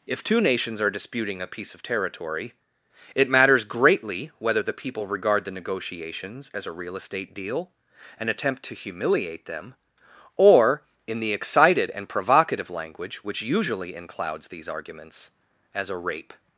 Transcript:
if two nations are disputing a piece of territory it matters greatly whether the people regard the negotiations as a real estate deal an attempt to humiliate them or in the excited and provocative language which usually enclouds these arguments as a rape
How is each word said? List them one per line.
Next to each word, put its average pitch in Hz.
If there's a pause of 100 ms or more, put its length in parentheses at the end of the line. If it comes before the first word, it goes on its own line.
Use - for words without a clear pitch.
if -
two 226
nations 120
are 104
disputing 101
a 92
piece -
of -
territory 90 (600)
it 131
matters 131
greatly 117
whether 110
the 104
people 117
regard 101
the 98
negotiations 95
as 98
a 92
real 87
estate 95
deal 104 (500)
an 113
attempt 131
to -
humiliate 98
them 85 (600)
or 147 (240)
in 113
the 110
excited 147
and 101
provocative 107
language 85
which 101
usually 110
enclouds 82
these 80
arguments 80 (420)
as 98
a 95
rape 85 (240)